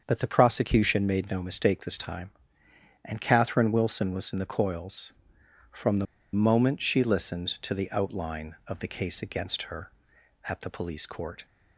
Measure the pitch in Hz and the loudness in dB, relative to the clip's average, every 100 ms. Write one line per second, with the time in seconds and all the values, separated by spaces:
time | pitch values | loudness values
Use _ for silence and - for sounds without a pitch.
0 | - 110 - - 123 - 120 117 104 101 | -2 -2 0 6 6 6 2 4 4 2
1 | 98 95 98 95 90 - 107 92 - - | 0 0 -2 -6 -2 2 2 0 -2 -2
2 | - 87 90 _ _ _ _ _ _ _ | -2 -10 -12 _ _ _ _ _ _ _
3 | - 110 - 120 117 - 110 113 113 - | -12 -10 2 4 4 2 2 2 2 2
4 | 95 92 - 95 95 - 98 85 90 - | 0 0 -2 -2 -4 -2 -2 -4 2 2
5 | - _ _ _ _ _ _ - 113 101 | 2 _ _ _ _ _ _ -2 0 0
6 | 98 _ _ 101 110 117 127 143 - 131 | -2 _ _ 0 4 4 2 0 0 0
7 | 120 95 - 87 90 - - 95 95 104 | 2 2 2 0 -6 -6 -6 -6 -4 -2
8 | 98 101 80 78 78 80 - 95 107 - | -4 -4 -6 -8 -10 -16 -14 -10 -10 -8
9 | 92 - 101 90 87 - - 82 87 _ | 0 0 0 -8 -2 -2 -2 -10 -14 _
10 | _ _ _ _ - - - - 87 78 | _ _ _ _ -10 -8 -10 -8 -6 -4
11 | - - 82 85 - _ _ | -4 -4 -10 -12 -20 _ _